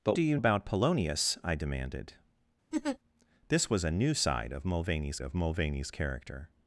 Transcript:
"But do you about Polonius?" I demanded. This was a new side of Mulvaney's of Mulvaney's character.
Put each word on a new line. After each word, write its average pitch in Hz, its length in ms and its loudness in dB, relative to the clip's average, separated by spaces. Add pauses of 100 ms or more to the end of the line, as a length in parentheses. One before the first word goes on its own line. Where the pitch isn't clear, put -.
"But 110 140 4
do 180 80 2
you 151 140 2
about 110 320 2
Polonius?" 98 760 2
I 85 120 0
demanded. 67 580 -4 (1300)
This 165 200 2
was 95 160 2
a 80 60 2
new 120 240 2
side 60 380 0
of 69 120 -8
Mulvaney's 82 560 -2
of 67 120 -6
Mulvaney's 80 560 0
character. 67 640 -6 (160)